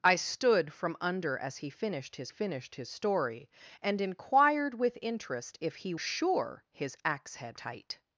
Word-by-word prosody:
I 180 0 +10
stood 180 -3 +3
from 170 -1 -3
under 180 -6 0
as 135 -1 -6
he 145 - -7
finished 155 -2 -5
his 130 -4 -8
finished 155 - -5
his 125 -4 -9
story, 190 - -1 0.3
and 200 0 +1
inquired 280 +9 +5
with 245 0 +1
interest 130 - -5
if 160 -1 -3
he 185 -4 -5
sure 345 - 0
his - - -6
axe - - -1
head - - -11
tight! - - -9
185 Hz, 160 wpm, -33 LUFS, 145-230 Hz, 0.3 s, I